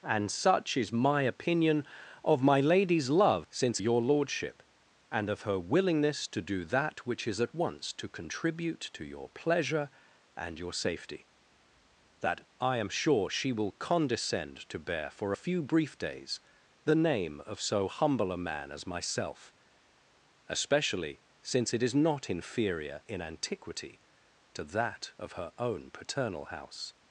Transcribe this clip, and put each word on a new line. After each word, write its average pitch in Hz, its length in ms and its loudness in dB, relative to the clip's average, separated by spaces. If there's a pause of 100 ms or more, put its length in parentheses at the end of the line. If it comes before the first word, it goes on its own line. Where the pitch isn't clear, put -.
And 107 280 2
such - 460 2
is 107 140 0
my 139 320 4
opinion 156 640 4 (400)
of 147 180 4
my 139 160 8
lady's 165 500 4
love 139 420 4
since 120 300 0
your 117 260 2
lordship, 139 640 0 (480)
and 104 180 0
of 104 120 -2
her 98 160 0
willingness 147 720 2
to 107 140 -4
do 92 220 -4
that 127 420 -2
which 120 220 -4
is 101 120 -2
at 117 140 0
once 120 400 -4
to - 140 -10
contribute 160 880 -4
to - 100 -10
your 69 260 -10
pleasure 151 600 -2 (460)
and 85 220 -8
your 87 160 -8
safety, - 520 -4 (960)
that 85 200 0 (180)
I 127 180 2
am 104 120 -2
sure 110 400 2
she - 220 -2
will 107 200 0
condescend 113 1000 0
to 90 100 -6
bear 78 300 -4
for 101 220 -4
a 98 120 -2
few 175 220 -2
brief 156 360 0
days 69 400 -6 (460)
the 156 100 4
name 107 500 2
of 104 160 -8
so 101 280 2
humble 120 420 2
a 87 60 -2
man 76 340 -6
as 73 160 -10
myself, 87 680 -6 (960)
especially 92 720 0 (240)
since 123 300 0
it 117 100 0
is 127 120 0
not 147 340 2
inferior 85 800 -2
in 98 120 -6
antiquity - 800 -10 (540)
to 90 100 -8
that 98 560 -4
of - 140 -12
her 85 260 -8
own 95 320 -4
paternal 95 540 -6
house." - 480 -12 (180)